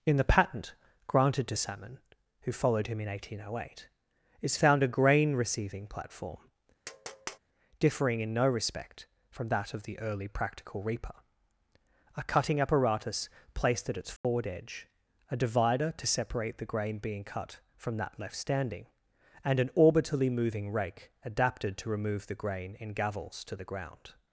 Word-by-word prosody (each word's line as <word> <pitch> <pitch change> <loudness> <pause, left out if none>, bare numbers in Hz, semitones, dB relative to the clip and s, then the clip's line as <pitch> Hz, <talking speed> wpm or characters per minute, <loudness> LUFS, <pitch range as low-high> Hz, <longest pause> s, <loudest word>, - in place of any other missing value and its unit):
In 155 -2 +5
the 135 - +5
patent - - +4 0.3
granted 135 -1 +4
to 110 - -3
Salmon, - - -4 0.4
who 125 - -3
followed 115 -4 +2
him 115 -2 -5
in 105 - -5
eighteen 100 +1 -8
oh 110 +3 -6
eight, - - -12 0.5
is 140 -1 +1
found 145 -3 +7
a 135 - +6
grain 140 +3 +6
receiving 105 -5 -2
platform, - - -11 1.3
differing 135 -7 +3
in 110 0 -3
no 125 +3 +4
respect 115 -5 -2 0.2
from 120 -3 -7
that 100 +2 -1
of 105 - -9
the 105 -1 -10
early 105 -3 -4
practical 100 0 -6
reaper, 110 +3 -5 1.0
a - - -4
cutting 155 -2 +2
apparatus 130 -6 +2 0.2
placed - - +1
at - - -3
its - - -8
forward 120 -1 -1
edge, 90 - -9 0.4
a - - -2
divider 125 +5 +3
to 120 - -6
separate 115 0 0
the 115 - -7
grain 110 -1 -3
being 105 -1 -6
cut - - -9 0.2
from 115 -3 -5
that 105 - -6
left - - -8
standing, 135 -6 -2 0.6
and 135 -2 +2
an 125 +1 +2
orbitally 155 -5 +6
moving 110 -4 -1
rake 105 -3 -4
adapted 115 -4 0
to 110 - -7
remove 105 -1 -2
the 105 - -7
grain 95 -2 -5
in 105 -2 -9
gavels 105 -1 -4
to - - -9
the - - -11
ground. - - -10
115 Hz, 160 wpm, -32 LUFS, 105-130 Hz, 1.3 s, found